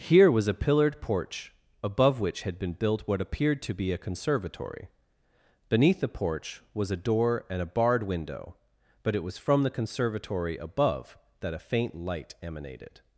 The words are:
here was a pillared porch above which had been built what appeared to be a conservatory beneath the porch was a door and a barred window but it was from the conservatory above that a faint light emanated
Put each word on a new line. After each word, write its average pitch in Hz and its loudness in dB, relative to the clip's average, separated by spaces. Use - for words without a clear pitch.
here 180 8
was 110 4
a 101 0
pillared 147 2
porch - -4
above 127 2
which 95 -4
had 90 -6
been 90 -4
built 107 -2
what 98 0
appeared 147 0
to - -6
be 92 -2
a 87 -4
conservatory 90 -6
beneath 135 4
the 127 -2
porch - -6
was 104 -2
a 95 0
door 117 0
and 92 -2
a 85 -2
barred 117 2
window 78 -6
but 107 0
it 95 -2
was 92 -8
from 143 2
the 135 2
conservatory 107 -4
above 82 -4
that 85 -6
a 80 -8
faint 117 -4
light 85 -8
emanated 73 -12